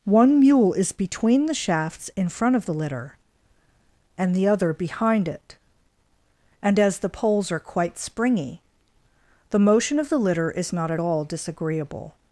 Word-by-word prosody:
One 235 +8 +6
mule 270 -9 +6
is 190 0 0
between 225 - +1
the 315 - -1
shafts 165 - -3
in 185 -2 -2
front 240 +8 +1
of 230 - -2
the 170 - -4
litter, 140 -4 -7 1.0
and 185 0 0
the 190 +2 +1
other 190 -6 +2
behind 195 +4 -1
it, 150 - -11 1.1
and 205 0 +2
as 200 -1 +2
the 200 - -3
poles 205 -2 -1
are 160 - -2
quite 170 +1 -4
springy, 230 - -3 0.9
the 210 - +1
motion 225 +8 +4
of 300 - -3
the 310 - +1
litter 170 - 0
is 180 0 -5
not 165 -2 -3
at 165 +1 -2
all 165 -3 -1
disagreeable. 160 -1 -7
190 Hz, 160 wpm, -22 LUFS, 165-225 Hz, 1.1 s, One